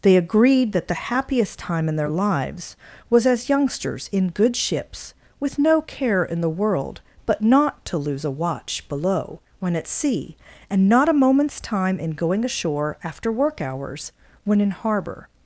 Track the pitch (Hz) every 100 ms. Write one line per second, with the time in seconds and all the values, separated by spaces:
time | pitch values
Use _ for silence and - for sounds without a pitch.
0 | 196 185 170 208 254 262 240 196 - 175
1 | - 247 - 254 - - - 165 160 156
2 | 147 160 208 170 139 156 - - - -
3 | _ 233 247 240 - 277 277 - 139 127
4 | - 196 185 170 233 240 - 151 - -
5 | - _ _ _ 285 - 302 320 311 -
6 | 254 190 - 170 165 165 214 165 139 -
7 | _ - - - 214 269 294 - - 165
8 | 143 139 147 135 170 139 - - - 143
9 | 175 180 - - _ _ 180 170 - -
10 | 294 196 - - - - - 196 190 240
11 | 302 302 262 269 294 - - 202 185 185
12 | 160 151 165 202 240 - 170 147 151 -
13 | 165 - 226 220 294 302 135 131 139 147
14 | - _ _ _ 202 208 202 180 220 208
15 | 165 - - _